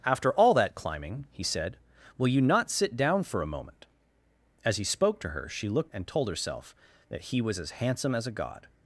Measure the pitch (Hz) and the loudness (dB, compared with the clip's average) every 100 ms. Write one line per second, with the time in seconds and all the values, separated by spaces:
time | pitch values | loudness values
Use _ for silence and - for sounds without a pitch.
0 | 131 131 135 156 240 156 101 - 85 76 | 2 2 2 6 6 6 4 0 -6 -6
1 | 73 123 139 - 90 85 82 - _ _ | -6 -8 -12 -6 -4 -2 -4 -6 _ _
2 | - - 127 135 131 208 233 - 202 120 | -20 0 2 6 6 4 2 0 0 2
3 | 139 196 175 95 76 73 - _ - _ | 2 2 0 -2 -2 -4 -8 _ -20 _
4 | _ _ _ _ _ _ 117 107 95 - | _ _ _ _ _ _ -2 -2 -2 2
5 | 196 214 85 76 69 - 104 117 156 104 | 0 0 -8 -8 -8 -6 -2 -2 -2 -8
6 | 90 160 117 85 - 62 - _ _ _ | -4 -2 -2 -4 -6 -8 -12 _ _ _
7 | _ - - 127 113 92 76 - 123 127 | _ -12 -4 -2 -2 -4 -8 -4 -4 -2
8 | 143 120 117 101 65 - - _ | -2 -2 -4 -8 -8 -10 -20 _